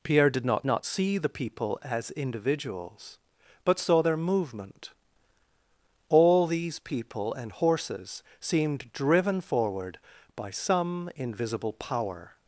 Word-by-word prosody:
Pierre 150 -2 +6
did 130 -2 -3
not 125 +2 +1
not 135 - +1
see 195 0 0
the - - -1
people 115 -5 -5
as 115 -4 -4
individuals 130 - -5 0.5
but 180 0 +4
saw 170 -2 +5
their 160 -1 +2
movement. 160 - -3 1.2
All 175 +3 +8
these 165 -1 -3
people 115 -4 -5
and 120 -4 -9
horses 165 -2 -1 0.2
seemed 150 -6 -1
driven 180 +7 +3
forward 95 - -2 0.4
by 100 - -8
some 175 - -1
invisible 115 -3 -4
power. 100 -7 -5
140 Hz, 120 wpm, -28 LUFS, 115-170 Hz, 1.2 s, All